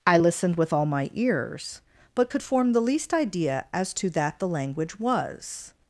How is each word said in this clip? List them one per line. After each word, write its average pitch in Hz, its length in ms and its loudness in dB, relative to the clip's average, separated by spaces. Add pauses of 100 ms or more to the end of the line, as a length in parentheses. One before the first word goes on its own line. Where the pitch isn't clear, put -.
I 175 120 6
listened 170 420 4
with 160 140 2
all 151 140 2
my 143 280 0
ears, 175 680 -4 (340)
but 247 140 2
could 269 160 -4
form 254 300 0
the 233 80 4
least 269 340 0
idea 170 580 0
as 185 220 -2
to 190 160 -2
that 151 300 -2
the 190 80 -2
language 151 520 -4
was. - 720 -4 (180)